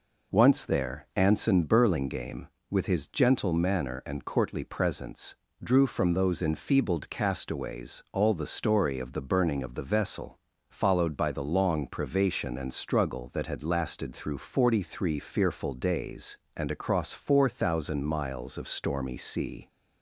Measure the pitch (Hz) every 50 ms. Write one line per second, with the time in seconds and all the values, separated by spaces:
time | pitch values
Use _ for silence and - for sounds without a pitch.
0 | _ _ _ _ _ _ - 98 117 135 135 - - - 90 73 65 64 65 76
1 | - _ _ - 95 98 107 - - 113 98 90 80 73 107 117 123 107 87 71
2 | 67 67 69 65 60 64 - - 71 - _ _ _ _ 98 98 90 - 92 80
3 | 69 - - - 131 123 131 - - 92 82 85 85 92 98 90 71 64 64 64
4 | _ 71 71 71 - - - 127 107 - - 82 65 _ - - 92 87 78 -
5 | 67 58 55 - - - - _ _ _ _ _ 95 - 123 135 139 123 - -
6 | 98 90 85 90 95 92 87 - 85 78 78 - - - 139 135 117 95 87 80
7 | - - - - 110 98 95 - - - 80 69 65 58 57 60 60 - - -
8 | - _ - 98 104 110 104 78 76 - - - - 107 107 104 87 73 67 65
9 | 62 65 67 78 69 69 92 92 90 80 73 69 65 60 62 76 69 69 101 110
10 | 101 - - - 64 65 - _ _ _ _ _ _ _ - - - 98 95 90
11 | 85 80 73 - 82 76 69 76 69 71 85 95 98 90 80 78 71 - - -
12 | 76 65 69 95 101 95 - - - 69 62 65 67 65 - - - - 131 113
13 | 98 80 65 64 62 65 - 80 69 78 76 62 71 80 87 85 85 80 - -
14 | 78 65 64 - - 80 73 71 - - - 139 123 123 117 107 90 - - -
15 | 101 85 76 73 - - - 107 98 90 - - - 73 65 64 - 90 90 71
16 | 57 53 57 55 - - - _ _ _ _ - 78 71 76 - - - 104 90
17 | 85 - - - - - 143 139 139 127 - - 110 90 82 82 73 - 76 71
18 | 71 76 78 76 71 67 65 62 64 67 - 73 69 - - - - - 71 67
19 | 67 65 64 62 - - - 87 71 62 62 58 - _ _ _ _ _ _ _